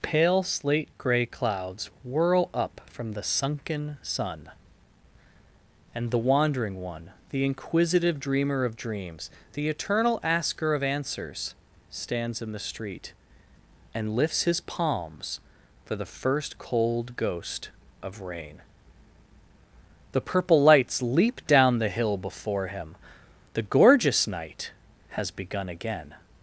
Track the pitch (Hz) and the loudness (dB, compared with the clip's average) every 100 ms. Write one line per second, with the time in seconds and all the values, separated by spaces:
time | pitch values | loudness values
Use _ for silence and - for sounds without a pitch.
0 | - 156 165 190 180 - 139 151 - - | 0 2 4 4 0 -2 0 0 -2 -6
1 | 131 123 120 - 117 95 92 95 - - | 0 2 0 -2 -2 0 -6 -8 -14 -12
2 | 123 139 170 180 175 120 107 - - - | -6 0 4 2 2 -2 -4 -6 -18 -8
3 | 113 104 - - 139 147 - 151 147 147 | -6 -6 -4 -2 -2 -4 -4 -6 -6 -8
4 | - - 101 80 73 - - - _ _ | -8 -4 -4 -6 -14 -20 -20 -20 _ _
5 | - - - - - _ _ _ - 120 | -20 -20 -20 -20 -20 _ _ _ -12 -6
6 | 117 120 120 139 151 135 107 95 90 82 | -2 0 2 4 2 0 -4 -6 -8 -10
7 | 85 - - 135 139 135 - 165 170 175 | -14 -20 -8 -2 -2 -2 0 0 2 2
8 | 170 147 135 135 139 139 123 110 117 107 | 2 -2 -2 0 0 0 -2 -2 -6 -4
9 | 90 82 - - - - 151 151 - 208 | -6 -10 -14 -16 -12 -6 -4 -4 -2 0
10 | 233 233 160 170 160 - 156 147 135 143 | 2 0 0 -2 -2 -2 0 0 0 -2
11 | 139 - 80 - - - _ - _ - | -4 -6 -8 -8 -10 -12 _ -20 _ -14
12 | - 120 117 113 110 107 - - 110 87 | -4 -2 -2 -4 -6 -6 -8 -8 -8 -8
13 | - - _ - - - - - - 117 | -12 -20 _ -20 -20 -20 -20 -20 -10 -4
14 | 107 110 160 - - 170 - - 165 110 | -2 0 0 0 0 -2 -6 -2 0 0
15 | 80 78 - - - - _ - - 107 | -4 -12 -12 -12 -14 -20 _ -20 -6 -6
16 | 98 - 131 143 147 - - 117 117 120 | -6 -2 0 0 -2 -12 -2 0 2 0
17 | 120 120 110 87 - - - - - - | -4 -2 -2 -2 -6 -10 -12 -18 -20 -12
18 | 95 101 92 85 76 73 - - - - | -10 -8 -8 -8 -10 -16 -20 -20 -20 -20
19 | - - - - - - _ - - - | -20 -20 -20 -20 -20 -20 _ -20 -20 -20
20 | - - - 185 180 160 143 151 123 - | -4 -4 0 -2 6 8 10 8 6 -2
21 | 120 139 226 - - 139 131 120 110 117 | 2 4 2 0 4 6 8 4 0 0
22 | 110 98 92 - 110 98 95 95 80 80 | 0 0 -4 -6 -2 -2 -2 -6 -10 -14
23 | - - - - - - 107 135 208 277 | -20 -20 -20 -20 -8 -6 0 8 8 8
24 | 160 - - 90 80 - - - - - | 4 0 -2 -4 -8 -12 -14 -14 -20 -20
25 | - - 98 - 92 101 92 87 113 95 | -10 -6 -6 -6 -6 -4 -4 -6 -4 -6
26 | 73 - _ - | -8 -18 _ -20